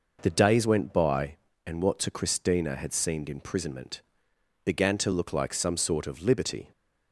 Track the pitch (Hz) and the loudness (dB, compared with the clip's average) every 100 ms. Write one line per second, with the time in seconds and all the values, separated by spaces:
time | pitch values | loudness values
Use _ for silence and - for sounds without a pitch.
0 | _ _ 95 85 104 117 110 107 69 92 | _ _ -2 6 6 6 4 2 2 2
1 | 80 69 71 - _ _ - 82 95 - | 2 2 -4 -10 _ _ -8 -2 0 0
2 | - - 92 - 98 90 80 69 80 - | -6 -4 -4 -2 0 0 0 -4 -6 -4
3 | - 80 73 69 - 95 82 64 62 - | -2 -4 -6 -10 -6 -4 -4 -10 -12 -16
4 | _ _ _ _ _ _ - 85 95 104 | _ _ _ _ _ _ -4 2 2 2
5 | 107 90 - 76 67 - 90 85 - 80 | 0 0 -2 -2 -2 -2 -2 -2 0 -2
6 | 73 65 92 131 - 55 - _ _ _ | -4 -4 0 0 0 -8 -12 _ _ _
7 | _ | _